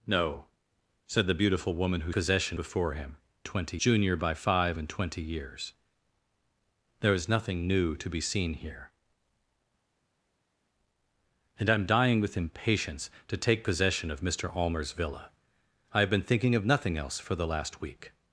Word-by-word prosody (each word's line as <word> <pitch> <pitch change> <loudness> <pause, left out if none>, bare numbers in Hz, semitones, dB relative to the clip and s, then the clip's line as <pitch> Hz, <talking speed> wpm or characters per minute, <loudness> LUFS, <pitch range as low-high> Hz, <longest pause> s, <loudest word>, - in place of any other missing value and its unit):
"No," - - 0 0.6
said - - +2
the - - +2
beautiful 95 -3 +2
woman 90 0 0
who 85 +2 -5
possession 95 0 +1
before - - -2
him, - - -10 0.3
twenty - - -5
junior 100 -1 +4
by 80 -1 -1
five 90 0 +2
and 75 0 -8
twenty 85 0 -5
years; 80 -5 -8 1.3
"there 105 -2 +5
is 90 -1 -1
nothing 100 -6 0
new 90 -4 +2
to - - -7
be 85 -2 -4
seen 85 0 -1
here, - - -13 2.7
and 105 - +2
I 110 - +8
am 100 -3 -1
dying 115 +1 +5
with 105 -1 -2
impatience 95 +4 -2 0.2
to - - -4
take 115 -1 +2
possession 95 -4 +1
of 75 - -7
Mister - - -2
Almer's 85 -4 -2
villa. - - -6 0.6
I 105 - +3
have 100 -2 +4
been 100 -3 +2
thinking 125 0 +3
of 105 -3 0
nothing 105 - +2
else 70 -3 -5
for 95 - -4
the 85 -1 -2
last 80 -2 -4
week." - - -12
90 Hz, 155 wpm, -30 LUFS, 85-105 Hz, 2.7 s, I